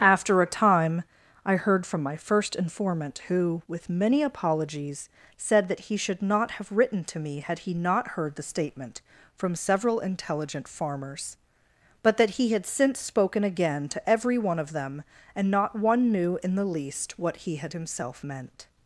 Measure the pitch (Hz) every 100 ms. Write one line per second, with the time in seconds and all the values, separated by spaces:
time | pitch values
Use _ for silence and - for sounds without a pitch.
0 | 196 190 - 185 175 - 214 175 160 165
1 | - _ _ _ - 185 - 190 180 165
2 | 139 151 - 208 202 - 170 - 196 165
3 | 147 - - 180 175 165 - 165 - 175
4 | 214 277 294 - 170 156 151 151 143 143
5 | - _ - _ - 214 190 - - 208
6 | - 185 196 208 226 - 202 202 - 202
7 | 156 165 151 143 143 170 - 170 175 202
8 | - - 151 143 - - 151 - 123 -
9 | _ - - _ 185 170 - 190 240 226
10 | 190 185 - 151 151 147 - - 156 143
11 | 139 139 - - _ _ _ _ _ _
12 | 220 214 220 - 240 214 185 - 277 254
13 | - - 196 214 202 175 170 143 143 -
14 | - 220 240 247 202 165 147 156 135 139
15 | - - - - 196 202 208 220 220 233
16 | 247 202 175 180 185 190 202 160 139 -
17 | - - 170 - - 151 165 170 165 -
18 | 127 - 143 135 127 - - _